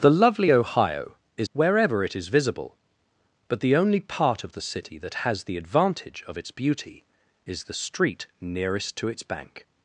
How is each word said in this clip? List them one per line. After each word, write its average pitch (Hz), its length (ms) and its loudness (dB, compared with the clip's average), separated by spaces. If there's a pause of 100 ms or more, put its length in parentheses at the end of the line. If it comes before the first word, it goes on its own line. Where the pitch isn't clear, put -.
The 143 80 8
lovely 196 420 6
Ohio 107 640 2 (200)
is 110 160 -2
wherever 160 500 2
it 95 140 -4
is 90 120 -6
visible, 113 460 0 (720)
but 113 120 -4
the 135 160 4
only 202 240 4
part - 420 0
of 87 100 -12
the - 100 -10
city - 340 -10
that 87 320 -6
has 113 140 -2
the 90 160 -6
advantage 143 680 -2
of 85 120 -10
its - 120 -12
beauty - 540 -4 (400)
is 90 200 -8
the - 100 -12
street - 500 -4 (160)
nearest 92 560 -4
to 113 120 -4
its 113 120 -8
bank. - 460 -12 (180)